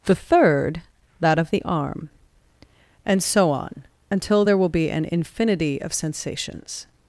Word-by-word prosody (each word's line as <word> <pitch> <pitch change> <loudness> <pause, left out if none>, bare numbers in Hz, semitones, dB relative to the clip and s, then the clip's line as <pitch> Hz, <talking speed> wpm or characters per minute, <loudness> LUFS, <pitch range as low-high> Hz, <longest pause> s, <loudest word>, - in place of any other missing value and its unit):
The 190 - +4
third, 170 - +3 0.4
that 160 -1 +3
of 165 -1 0
the 205 - 0
arm, 155 -1 -5 1.0
and 195 -3 +2
so 190 -4 +4
on, 135 0 -7 0.2
until 205 +1 +2
there 205 -1 +4
will 185 -1 +3
be 165 -2 -1
an 160 0 -3
infinity 170 -2 -1
of 180 -5 -8
sensations. 155 -2 -6
170 Hz, 145 wpm, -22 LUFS, 155-200 Hz, 1.0 s, The